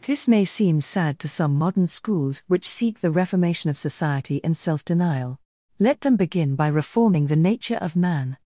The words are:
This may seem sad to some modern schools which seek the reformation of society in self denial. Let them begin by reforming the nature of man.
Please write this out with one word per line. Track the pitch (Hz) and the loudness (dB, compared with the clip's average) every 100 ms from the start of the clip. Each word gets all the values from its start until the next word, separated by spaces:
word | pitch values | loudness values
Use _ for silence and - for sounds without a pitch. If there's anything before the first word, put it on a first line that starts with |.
| - | -4
This | 285 - | -2 2
may | 220 | 4
seem | 190 - 196 156 | 2 2 2 2
sad | 143 196 156 143 | 0 -2 -2 -4
to | 151 | -4
some | - 156 | -2 0
modern | 143 165 190 | 2 0 0
schools | 175 - - 190 135 135 - | 0 -2 -2 -2 -2 -4 -2
which | 180 - | -2 0
seek | - 233 214 | -2 -2 -2
the | 175 | 0
reformation | 165 185 185 175 170 160 | 0 0 2 2 0 -2
of | 147 | -4
society | 151 - 156 139 - 143 | -4 -2 -2 -2 -4 -4
in | - | -2
self | 165 - 151 | -2 -2 -4
denial. | - 170 175 135 127 131 _ _ _ _ | -2 0 0 -2 -6 -10 _ _ _ _
Let | 214 294 | 0 2
them | 277 | 0
begin | 233 180 185 147 | 2 2 0 0
by | 135 151 | 0 0
reforming | 151 - 233 233 160 147 | 0 0 2 2 2 2
the | |
nature | 151 180 226 - 233 | 2 2 0 -4 -4
of | 175 | -2
man. | 170 180 156 131 131 _ | 0 0 -2 -4 -10 _